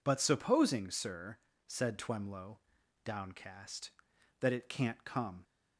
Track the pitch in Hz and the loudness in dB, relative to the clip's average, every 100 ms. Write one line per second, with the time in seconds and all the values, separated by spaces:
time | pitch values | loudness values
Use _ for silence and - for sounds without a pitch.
0 | - 135 - 151 - 285 269 123 95 - | 2 2 4 4 6 6 6 2 -2 -4
1 | 107 87 92 117 _ _ _ - 123 104 | -4 -6 -10 -12 _ _ _ 0 0 0
2 | - 110 101 98 95 107 _ _ _ _ | -4 -2 -2 -8 -12 -16 _ _ _ _
3 | - 107 95 90 98 95 98 - - _ | -6 -6 -6 -10 -14 -14 -12 -10 -12 _
4 | _ _ _ _ 131 123 - - 123 - | _ _ _ _ 2 2 -4 0 0 -2
5 | - 131 110 92 - _ _ | -6 -4 -4 -8 -16 _ _